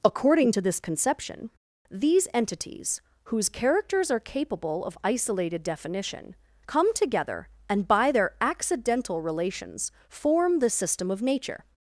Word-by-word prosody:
According 265 Hz, +3 st, +5 dB
to 200 Hz, -2 st, 0 dB
this 185 Hz, -2 st, 0 dB
conception 225 Hz, -, -2 dB, 0.4 s
these 315 Hz, -, +3 dB
entities, 235 Hz, -3 st, -2 dB, 0.2 s
whose 220 Hz, -4 st, +1 dB
characters 375 Hz, -, +1 dB
are 240 Hz, -3 st, +2 dB
capable 200 Hz, -, -5 dB
of -, -, -9 dB
isolated 190 Hz, -7 st, -1 dB
definition, 170 Hz, +4 st, -6 dB, 0.3 s
come 350 Hz, +9 st, +3 dB
together 430 Hz, -2 st, -1 dB, 0.2 s
and 200 Hz, -2 st, 0 dB
by 225 Hz, +9 st, +5 dB
their -, -, +2 dB
accidental 235 Hz, -, 0 dB
relations 165 Hz, +3 st, -4 dB, 0.2 s
form 335 Hz, +3 st, +2 dB
the 240 Hz, -, +3 dB
system 185 Hz, -2 st, 0 dB
of 195 Hz, +4 st, -3 dB
nature. 265 Hz, 0 st, -2 dB
225 Hz, 125 wpm, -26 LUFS, 185-290 Hz, 0.4 s, According